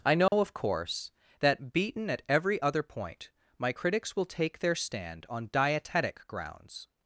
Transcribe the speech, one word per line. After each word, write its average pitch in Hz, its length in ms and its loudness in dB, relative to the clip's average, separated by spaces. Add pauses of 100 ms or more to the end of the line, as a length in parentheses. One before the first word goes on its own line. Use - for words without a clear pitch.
I 147 120 6
know, 185 240 4
of 202 140 0
course, - 580 -2 (300)
that, 139 320 2
beaten 214 360 -2
at 127 200 -2
every 175 320 2
other 143 220 0
point, - 480 -10 (260)
my 123 160 -2
critics 185 440 -2
will 139 120 0
take - 320 -4
their 170 160 2
stand 82 520 -6
on 117 220 -6
dietetic 143 760 0
grounds. - 600 -10 (180)